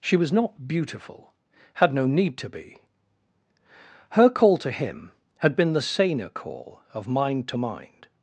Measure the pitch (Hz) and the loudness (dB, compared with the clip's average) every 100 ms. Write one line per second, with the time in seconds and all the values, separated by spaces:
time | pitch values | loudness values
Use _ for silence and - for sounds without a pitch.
0 | - 180 160 202 233 - 127 165 151 - | 2 2 2 0 0 -8 -6 -4 -4 -8
1 | - - - _ _ _ _ - 175 135 | -16 -20 -20 _ _ _ _ 2 2 2
2 | 131 147 190 127 101 82 76 - _ _ | 0 2 0 -4 -12 -14 -18 -20 _ _
3 | _ _ _ _ _ _ _ - - - | _ _ _ _ _ _ _ -20 -20 -20
4 | _ - 247 247 214 180 139 - 120 67 | _ 6 6 6 4 4 -2 -6 -8 -8
5 | 90 _ _ _ 156 135 165 156 - - | -18 _ _ _ 0 2 2 0 -2 0
6 | 190 139 98 - - 64 - - _ 110 | 0 0 -6 -12 -12 -14 -16 -20 _ -12
7 | 104 131 139 135 127 123 120 80 65 _ | -4 -2 0 -2 -4 -6 -6 -8 -16 _
8 | - _ | -20 _